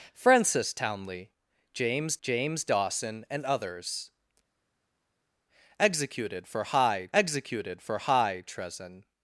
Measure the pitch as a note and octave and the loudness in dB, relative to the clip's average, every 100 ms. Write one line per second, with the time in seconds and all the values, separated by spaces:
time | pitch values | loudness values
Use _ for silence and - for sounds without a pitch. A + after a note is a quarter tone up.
0 | - - B3 B3+ G#3+ C3+ G#2+ - A#2 G2+ | -20 2 8 8 6 2 0 -2 -4 -4
1 | F#2+ F2+ G2 _ _ _ _ - A#2+ C3 | -6 -8 -12 _ _ _ _ -2 0 0
2 | D#3+ - - A#2+ C#3+ D#3+ - G#2+ F#2+ - | -2 -4 -2 0 0 -4 0 0 0 -4
3 | A2+ A2 - C#3+ C3 C3+ G2+ F2 F2 - | -6 -10 -8 -8 -2 -2 -4 -8 -10 -10
4 | - _ _ _ _ _ _ _ _ _ | -12 _ _ _ _ _ _ _ _ _
5 | _ _ _ _ _ _ _ _ G#3 D#3+ | _ _ _ _ _ _ _ _ 2 2
6 | C#3+ - G#2+ - - A2+ G2+ C#3 B2 G2 | -4 -4 -6 -6 -6 -6 0 4 4 2
7 | F#2 G3+ F#3 D3 - A#2 F#2+ F2+ - G#2+ | 2 2 2 -4 -4 -6 -6 -10 -6 -4
8 | - B2+ G#2+ F#2 - - F2+ - F2+ F#2 | 2 2 2 -2 -10 -10 -10 -10 -14 -18
9 | _ _ | _ _